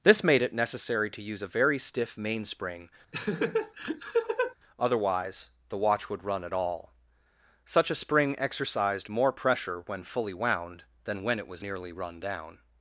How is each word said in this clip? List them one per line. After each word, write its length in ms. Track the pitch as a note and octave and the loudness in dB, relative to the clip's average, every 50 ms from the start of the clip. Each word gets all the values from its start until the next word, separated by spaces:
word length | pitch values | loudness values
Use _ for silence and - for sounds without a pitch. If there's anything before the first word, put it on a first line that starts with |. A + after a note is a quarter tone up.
| _ | _
This 200 | F#3 G#3+ - - | 8 8 8 8
made 180 | C#3 C#3+ B2 | 6 6 6
it 120 | A#2+ - - | 4 2 2
necessary 580 | A#2 A#2 - - B2 - - A#2+ A2 G#2+ G#2+ | 0 0 0 -2 -6 -2 -2 0 0 0 -2
to 100 | - - | -4 -8
use 200 | G#2 G#2 G#2+ F#2+ | -8 -8 -6 -6
a 60 | G2+ | -6
very 300 | F#2 - A2+ C3 D3 C#3+ | -4 2 2 2 4 2
stiff 400 | C3 - - - B2 A#2 - - | 0 -4 -4 -2 -4 -4 -4 -4
mainspring, 720 | G#2+ G#2+ G#2+ A2+ A2+ G#2+ G#2 - - G2 F2+ F2 F2 F2 - - - - _ - - - G#3+ F3+ E3+ A#3 - - A4 - - - - - - D#4+ - - - - A#4 A4+ - - - B4 B4+ - _ _ _ _ | -6 -4 -4 -4 -4 -4 -8 -8 -6 -6 -6 -6 -8 -14 -18 -20 -20 -20 _ -10 -6 -4 -4 -2 0 -2 0 0 -2 -4 -4 -12 -12 -8 -8 -6 -6 -8 0 0 0 0 0 0 0 0 -2 -2 _ _ _ _
otherwise 720 | - A#2+ B2 B2 A2+ G#2 F#2+ F#2 F2+ F#2 F#2+ F#2+ - - - _ _ _ _ | -2 2 2 2 2 2 2 2 0 -2 -4 -8 -12 -16 -16 _ _ _ _
the 80 | A2 | -4
watch 320 | G2 G#2 G#2+ G#2 G#2 - - | 0 4 4 4 2 0 -6
would 140 | G#2 F#2 F2+ | -8 -6 -2
run 200 | G2+ G2 F#2+ F2 | -4 -4 -4 -4
at 100 | F2 F#2 | -4 -2
all. 400 | F#2 F2+ F2 F2 D#2+ - _ _ _ _ _ _ _ _ _ _ _ _ _ _ _ _ | -2 0 -2 -2 -6 -10 _ _ _ _ _ _ _ _ _ _ _ _ _ _ _ _
Such 240 | - - E3+ D#3+ - | 4 4 4 4 4
a 60 | D#3+ | -2
spring 400 | - - - D3+ D3+ D3 C#3 C#3 | -4 -2 4 4 4 4 4 0
exercised 720 | - C3 C3 - - C#3 - - A#2+ G2+ G2+ G2+ G2 - - | -2 -2 -4 -2 -2 -2 -2 2 2 2 2 2 0 -4 -2
more 240 | G#2+ A2+ C3 C3+ | 2 4 4 4
pressure 480 | C3 - - B2+ B2 - - - F2 F2 F2 | 2 2 2 2 2 2 0 -6 -6 -6 -6
when 180 | - G2+ F#2 F2+ | -6 -8 -8 -8
fully 300 | - - B2+ A2+ G#2 F#2 | -4 -4 -2 -2 -2 -4
wound 500 | F2 A#2 A#2+ G#2+ F2 F2 F2 F2+ F2 - _ _ _ _ | -2 0 2 2 0 -2 -8 -12 -16 -20 _ _ _ _
than 200 | A2+ G#2 G2 F#2+ | -6 -6 -2 0
when 140 | A#2 A#2+ G#2+ | -2 -2 -2
it 100 | F2+ - | -4 -8
was 160 | F#2 F2 | -10 -10
nearly 320 | G2+ G2+ G2 F#2 F2+ F2+ | -8 -6 -6 -6 -8 -8
run 280 | E2 F2+ F#2 E2+ E2+ E2 | -8 -8 -8 -8 -8 -8
down. 400 | F2+ G2+ G2 E2+ D#2 D#2+ F2 _ _ _ _ _ | -6 -6 -6 -6 -8 -12 -16 _ _ _ _ _